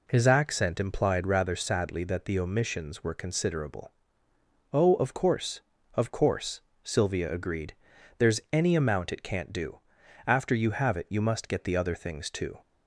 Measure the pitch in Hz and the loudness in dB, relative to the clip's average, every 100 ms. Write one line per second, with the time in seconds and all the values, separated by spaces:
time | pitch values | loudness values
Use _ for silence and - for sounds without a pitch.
0 | _ 123 123 135 151 - 95 - 98 - | _ 4 6 4 2 -2 -2 0 -4 0
1 | 101 92 92 95 90 87 - 92 87 82 | 2 2 2 2 2 -2 -2 -2 -2 -4
2 | 87 90 - 95 90 104 - 95 76 - | -4 -4 -2 -2 0 -2 -2 -4 -8 -8
3 | 85 82 90 - 101 82 76 - - _ | -8 -6 -6 -2 -2 -2 -6 -10 -16 _
4 | _ _ _ _ _ _ _ 139 180 180 | _ _ _ _ _ _ _ 4 4 4
5 | 131 - 185 147 - - _ _ _ - | 0 0 0 0 -4 -12 _ _ _ -2
6 | 117 - 147 73 - - _ _ - - | -2 2 2 2 -6 -12 _ _ -2 2
7 | 101 95 80 90 92 82 76 - _ - | 2 0 -2 -4 -4 -6 -8 -14 _ -20
8 | - _ 117 110 _ 156 175 170 131 98 | -20 _ 2 2 _ 0 2 4 2 0
9 | 85 - - 95 - 92 76 - _ _ | -2 -8 -6 -6 -6 -6 -8 -10 _ _
10 | - - - 127 - 120 113 104 135 92 | -20 -10 0 0 2 2 2 0 -2 -2
11 | - 104 107 113 - 95 - 87 87 82 | -2 0 0 -2 -4 -4 0 0 0 -4
12 | - 76 - - - - _ _ | -6 -8 -10 -6 -8 -8 _ _